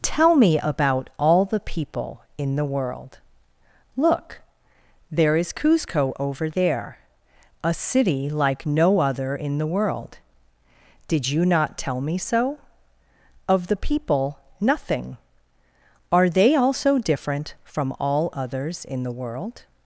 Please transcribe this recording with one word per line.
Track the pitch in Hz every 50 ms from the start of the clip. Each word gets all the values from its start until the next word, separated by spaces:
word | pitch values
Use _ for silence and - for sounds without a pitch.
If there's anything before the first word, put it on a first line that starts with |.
Tell | - - - 294 320 330 339
me | 294 233 175 156 151
about | - 156 143 - 147 139 131 131 131 - _
all | - 147 156 170 180 196
the | 196 226 202
people | - - - 165 147 - - 127 120 120 127 - _ _ _
in | - 143 139 135
the | 143 147
world. | 139 139 139 131 123 123 127 127 135 - - _ _ _ _ _ _ _ _ _ _ _ _ _ _ _
Look! | 247 294 330 - - - - - - - _ _ _ _ _ _ _ _ _ _ _ _ _
there | 151 151 160 151 156
is | 165 175 - -
Cuzco | - - 302 330 320 - - - 156 139 135 - -
over | 139 139 139 - 160 156
there, | 151 185 185 175 139 117 104 - - - _ _ _ _ _ _ _ _ _ _ _ _ -
a | 165 165
city | - - - - 262 254 196 143 135 139 147
like | 151 151 143 135 135 - -
no | 156 147 156 165 180 202 190
other | 147 139 131 131 135 131 139
in | - - 143 143
the | 147 156
world | 156 170 196 214 185 120 117 120 - - - _ _ _ _ _ _ _ _ _ _ _ _ _ _ _ _ _ -
did | 170 147 123
you | 127 139 156 175
not | 180 180 160 156 - -
tell | - - 143 127 127
me | 135 151 170
so? | 180 - - 233 226 247 269 302 294 - _ _ _ _ _ _ _ _ _ _ _ _ _ _ - _
Of | - 190 185 180
the | 175 208
people | - - - 294 302 - - 156 135 135 139 147 _ _ _ - _
nothing. | 196 240 285 - - - 160 123 123 127 131 - _ _ _ _ _ _ _ _ _ _ _ _ _ _ _ _ _ _
Are | - 175 185 180
they | 156 190 196 254 311
also | 285 247 262 262 - - 277 285 262
different | 220 - 147 - - - 143 143 151 - - _ _
from | - - 165 139 131 - -
all | 139 139 143 147 165 175
others | - 139 131 123 135 131 135 156 175 - -
in | - 135 127 127
the | 127
world?" | 120 123 127 117 117 127 165 226 - - - _ _ _ _